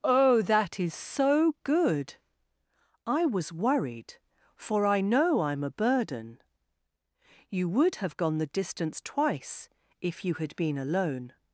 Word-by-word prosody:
Oh, 255 -2 +6
that 215 -2 +1
is 175 -3 -2
so 295 +3 +2
good! 280 - +1 0.9
I 330 +3 +2
was 185 - -3
worried, 165 - -2 0.4
for 210 -1 -1
I 205 0 +3
know 260 - +3
I'm 145 -2 -2
a 140 - -6
burden. 170 - -1 1.1
You 180 -2 -1
would 290 - +3
have 185 -7 -5
gone 160 -3 -1
the 155 - -1
distance 170 -1 -4
twice 295 +1 -3 0.3
if 175 0 -5
you 175 -4 -1
had 155 -1 -6
been 155 -5 -2
alone." 135 -4 -3
190 Hz, 135 wpm, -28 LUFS, 155-260 Hz, 1.1 s, Oh